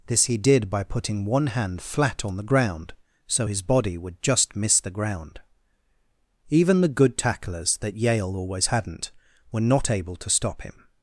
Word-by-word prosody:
This 115 -3 +5
he 120 -2 -1
did 120 -1 +4
by 100 0 -3
putting 105 0 -5
one 135 +7 +1
hand 110 -9 -4
flat 145 -5 -2
on 95 -2 -6
the 100 - -8
ground, 105 -9 0 0.3
so 115 - +1
his 100 -2 -3
body 100 -3 0
would 90 0 -13
just - - +3
miss 105 +1 +5
the 100 - -10
ground; 100 -6 -7 1.1
even 180 +4 +4
the 175 - +4
good 135 -2 +3
tacklers 90 -7 -1
that 105 -1 -7
Yale 110 -4 -1
always 95 0 -1
hadn't 110 -10 -4 0.4
were 110 - -3
not 130 +2 +2
able 90 -4 -4
to - - -13
stop - - +1
him. - - -19
105 Hz, 180 wpm, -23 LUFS, 95-125 Hz, 1.1 s, This